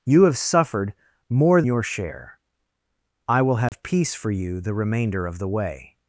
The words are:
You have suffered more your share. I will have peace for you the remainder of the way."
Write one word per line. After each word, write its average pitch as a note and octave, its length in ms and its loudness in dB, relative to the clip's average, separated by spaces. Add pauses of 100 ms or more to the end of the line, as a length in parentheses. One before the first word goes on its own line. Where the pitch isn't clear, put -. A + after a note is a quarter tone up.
You D3+ 200 6
have D#3+ 140 4
suffered G#2+ 580 -2 (340)
more E3 360 4
your A#2+ 180 0
share. D2 560 -10 (880)
I B2+ 160 2
will C3 140 2
have A#2+ 260 -4
peace F3+ 320 -2
for - 160 -4
you F#2 280 -4
the G2 140 -6
remainder G#2 540 -2
of F2 100 -8
the F#2+ 100 -6
way." F#2+ 480 -6 (140)